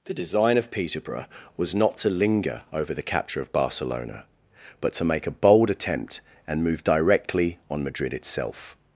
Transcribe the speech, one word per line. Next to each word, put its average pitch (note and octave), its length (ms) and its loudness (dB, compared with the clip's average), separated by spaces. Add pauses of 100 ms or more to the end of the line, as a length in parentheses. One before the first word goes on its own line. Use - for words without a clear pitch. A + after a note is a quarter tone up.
The F#2 100 -8
design G#2 420 2
of A#2 140 -2
Peterborough D2+ 560 -6 (300)
was E2+ 180 -2
not G#2 220 2
to - 120 0
linger F#2 540 0 (100)
over D#2 200 -4
the C#2+ 100 -6
capture - 360 -4
of C2 140 -8
Barcelona, A#1+ 720 -2 (540)
but - 140 -2
to - 120 -2
make D#2+ 220 0
a D2 40 -4
bold G#2+ 380 6
attempt E2+ 520 -4 (260)
and D#2 160 -2
move E2 200 0
directly F2 760 2 (100)
on D2 140 -4
Madrid C2+ 300 -4
itself. - 600 -6 (200)